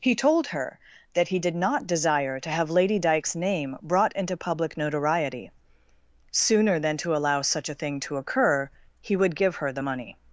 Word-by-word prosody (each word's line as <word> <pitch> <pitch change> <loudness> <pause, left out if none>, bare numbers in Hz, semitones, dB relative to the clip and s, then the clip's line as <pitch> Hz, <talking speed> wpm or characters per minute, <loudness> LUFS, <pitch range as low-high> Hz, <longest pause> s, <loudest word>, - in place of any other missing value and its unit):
He 255 -2 +3
told 300 +6 +3
her - - -6 0.3
that 175 0 +3
he 185 - -1
did 175 -1 -1
not 185 +3 0
desire 150 -6 +1
to 145 - -8
have 160 0 -1
Lady 185 +5 +3
Dyke's 160 -3 +1
name 165 -7 -2
brought 180 +4 +2
into 185 -2 -2
public 165 -2 -3
notoriety. 150 -3 -1 0.8
Sooner 215 -5 +4
than 155 0 -1
to 160 +2 -1
allow 145 -1 +1
such 150 +1 +1
a 150 - -6
thing 145 -2 -5
to 140 +1 -5
occur 140 - +1 0.3
he 200 - -1
would 190 -4 +2
give 190 0 +1
her 140 -2 -2
the 135 +1 -6
money. 130 -3 -6
160 Hz, 185 wpm, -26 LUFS, 145-185 Hz, 0.8 s, Sooner